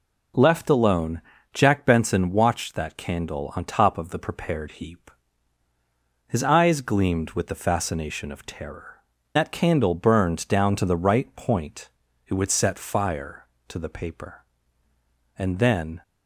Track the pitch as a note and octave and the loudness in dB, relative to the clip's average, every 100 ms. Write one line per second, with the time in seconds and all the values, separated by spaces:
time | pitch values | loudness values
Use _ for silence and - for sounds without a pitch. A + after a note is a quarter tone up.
0 | _ _ _ - C#3+ E3 - C3 A2 F2 | _ _ _ 4 4 4 0 2 4 2
1 | D#2+ E2 _ _ _ - C#3 C#3+ - A#2 | -2 -6 _ _ _ 2 2 4 4 4
2 | A2 F#2+ F2+ G2 A2+ - - - D#2 - | 4 0 0 2 2 2 -8 -8 -8 -8
3 | - F2 E2 D2 C#2+ - E2+ - G2+ - | -6 -4 -4 -6 -6 -8 -4 2 2 2
4 | E2 - - - - D#2+ D2+ - E2 E2+ | -10 -8 -8 -8 -8 -6 -8 -12 -16 -16
5 | - _ _ _ _ _ _ _ _ _ | -20 _ _ _ _ _ _ _ _ _
6 | _ _ _ A#2+ C3 D#3+ E3+ D3+ B2+ G#2 | _ _ _ -4 2 4 4 2 0 2
7 | F#2+ E2 D#2 F2 - D#2+ - E2+ - D#2+ | 2 0 -2 -6 -6 -4 -2 -2 -2 -4
8 | D#2 - D2+ C#2+ - - D2 - - - | -6 -8 -10 -12 -16 -14 -14 -14 -18 -20
9 | _ _ _ D3 D#3 - E3+ D#3+ G2 F2 | _ _ _ -2 -2 0 2 4 2 2
10 | A2+ A2 F2+ E2 - G2+ G2+ G2+ F#2+ F2 | 4 4 2 -2 -2 0 2 0 0 2
11 | F#2 A2+ C#3+ - - G2+ D2 - - _ | 2 2 -2 -8 -2 -2 -4 -14 -20 _
12 | _ _ _ F#2+ G2 - G2+ - - G#2 | _ _ _ -4 -2 0 -2 -2 -6 -4
13 | G2+ D2+ C#2 - _ _ _ - D#2+ - | -2 -4 -10 -16 _ _ _ -10 -10 -8
14 | E2+ - - - _ _ _ _ _ _ | -10 -10 -18 -18 _ _ _ _ _ _
15 | _ _ _ - F#2+ F#2 A#2+ G2 D#2+ F2 | _ _ _ -6 -4 0 2 0 -4 -12
16 | _ _ | _ _